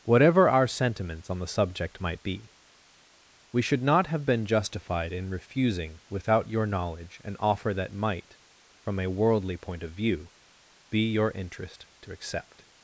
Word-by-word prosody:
Whatever 155 +11 +8
our 130 0 +6
sentiments 95 -9 -2
on 95 - -3
the 90 0 -6
subject 90 -3 -2
might 90 -1 -5
be, 105 +4 -7 1.0
we 120 - +2
should 130 +1 +1
not 170 +7 +5
have 160 -2 -3
been 120 -6 +2
justified 100 -6 -1
in 90 +1 -6
refusing 95 - -3
without 110 +3 +1
your 110 0 0
knowledge 85 -3 -5
an 100 -2 -9
offer 105 0 +1
that 95 0 -4
might, 100 -3 -4 0.4
from 100 -2 -5
a 95 0 -2
worldly 100 -2 +2
point 85 -2 -10
of 80 - -9
view, 100 -2 -2 0.6
be 110 +1 +2
your 110 0 +2
interest 95 -2 -11
to - - -15
accept." - - -8
100 Hz, 160 wpm, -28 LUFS, 90-115 Hz, 1.0 s, Whatever